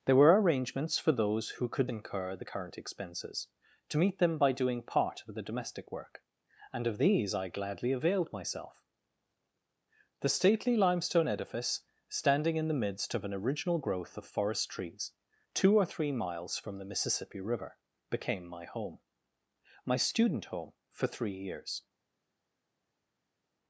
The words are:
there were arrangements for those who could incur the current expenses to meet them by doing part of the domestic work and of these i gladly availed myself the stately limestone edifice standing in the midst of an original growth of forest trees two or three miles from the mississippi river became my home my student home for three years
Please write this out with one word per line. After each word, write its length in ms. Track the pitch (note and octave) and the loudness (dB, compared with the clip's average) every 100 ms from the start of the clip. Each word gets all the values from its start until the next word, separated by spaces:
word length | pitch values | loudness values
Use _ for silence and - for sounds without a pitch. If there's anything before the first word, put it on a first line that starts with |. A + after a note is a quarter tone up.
there 100 | - | 6
were 240 | C3 D3 G3+ | 8 10 8
arrangements 580 | G3 C#3 B2 C3+ D#3 - | 6 2 -2 -4 -2 0
for 140 | - | 2
those 500 | B2 G#2 A2 - - | 2 2 0 -2 -4
who 80 | B2 | -2
could 220 | - B2+ | 0 -2
incur 480 | A2 - G2 F#2 F#2+ | -2 -6 -6 -4 -6
the 80 | |
current 340 | - G2+ F2+ - | -8 -6 -8 -10
expenses 720 | - - F2+ F2 - - - _ _ _ _ | -12 -10 -10 -8 -10 -10 -12 _ _ _ _
to 100 | D3+ | 0
meet 200 | G3 - | 0 2
them 180 | E3+ D#3 | 0 4
by 160 | C#3 | 2
doing 300 | B2 B2+ B2 | 4 0 0
part 400 | A#2 D3+ G2+ - - | 0 2 2 -2 -10
of 80 | G#2 | -8
the 60 | |
domestic 500 | G#2+ A#2+ B2 - - | -6 -6 -6 -10 -10
work 320 | E2 - - _ _ _ _ - | -10 -10 -20 _ _ _ _ -10
and 140 | A#2+ A#2 | -4 -2
of 100 | G#2+ | 2
these 360 | D#3 F#3 G2+ | 4 4 2
i 160 | G2 F#2 | -2 -4
gladly 420 | G2+ G2 G2 A#2+ | -4 -6 -2 -2
availed 400 | C3 D#3 G3 E3 | 0 0 0 -2
myself 520 | G2+ F2 F2+ D#2+ - _ _ _ _ _ _ _ _ _ _ _ _ _ _ | -6 -6 -8 -12 -18 _ _ _ _ _ _ _ _ _ _ _ _ _ _
the 60 | C3+ | -2
stately 480 | - F#3 A3 B3 A#3 | 4 4 4 2 4
limestone 520 | F#3 F3+ - E3+ D3 | 4 2 2 2 2
edifice 540 | G#2 G2 A#2 B2 - _ _ _ | -2 -4 -6 -4 -6 _ _ _
standing 480 | - D3 C#3+ D#3 D#3+ | 0 2 4 2 0
in 100 | D#3 | 0
the 80 | |
midst 400 | D3+ G#2 G2 - | 0 -2 -4 -4
of 100 | A2 | -4
an 100 | G2+ | -2
original 440 | G2 G#2+ D3 - E3+ | -2 -2 -2 -2 0
growth 400 | G#2+ F#2 F2 - | 0 -2 -4 -10
of 80 | - | -8
forest 420 | - G#2 A2 - | -2 -2 -2 -6
trees 440 | - F2 F#2+ - _ _ _ _ | -6 -8 -8 -14 _ _ _ _
two 220 | - G3 G#3+ | 2 6 6
or 100 | F#3 | 4
three 260 | - D3+ | -2 -2
miles 460 | C3 F2+ E2+ F2 - | 0 -2 -4 -6 -8
from 200 | - G2 | -8 -8
the 60 | |
mississippi 560 | G2 G#2 - - - G2+ | -6 -4 -4 -4 -6 -8
river 380 | G2 A#2 D#2+ - _ _ _ | -4 -4 -6 -14 _ _ _
became 360 | A#2+ - G2+ F2 | -4 -2 -4 -6
my 180 | F2 | -12
home 340 | E2+ A#2+ G2+ D2+ _ _ _ _ _ _ _ - - | -10 -8 -8 -10 _ _ _ _ _ _ _ -10 0
my 100 | B2+ | 0
student 500 | - - A3+ C3 - | 0 2 2 2 -4
home 280 | F2+ D#2 _ _ | -8 -8 _ _
for 160 | - C3 | -4 -4
three 300 | - A2+ F#2+ | -2 -4 -4
years 480 | F#2+ D#2+ - - _ _ _ _ _ _ _ _ _ _ _ _ _ _ _ _ _ _ | -6 -8 -8 -12 _ _ _ _ _ _ _ _ _ _ _ _ _ _ _ _ _ _